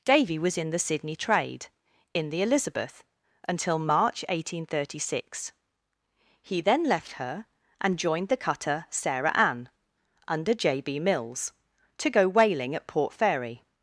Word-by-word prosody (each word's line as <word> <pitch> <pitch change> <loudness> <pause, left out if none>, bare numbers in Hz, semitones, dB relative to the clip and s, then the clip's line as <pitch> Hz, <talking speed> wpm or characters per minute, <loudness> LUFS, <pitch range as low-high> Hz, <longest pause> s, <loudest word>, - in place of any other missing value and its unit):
Davy 265 - +5
was 180 +2 0
in 160 -2 -3
the 170 - -1
Sydney 155 -2 -1
trade 65 - 0 0.4
in 160 -3 -2
the 165 +4 -1
'Elizabeth' 265 +7 0 0.4
until 175 -2 0
March, 160 +9 +2
eighteen 165 -1 -3
thirty 150 - -3
six; - - -6 0.9
he 185 -4 -3
then 235 - +4
left 175 - -1
her 135 - -7 0.3
and 190 -3 +1
joined 170 +3 0
the 260 - +2
cutter 150 +1 -2
'Sarah 155 +5 0
Ann', 120 0 +3 0.6
under 160 +8 +1
J 140 - +1
B 145 +1 -5
Mills, 140 -10 -1 0.5
to 310 - +1
go 205 -8 +5
whaling 185 - +4
at - - -9
Port 150 -3 -1
Fairy. 125 - 0
165 Hz, 150 wpm, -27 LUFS, 150-195 Hz, 0.9 s, Davy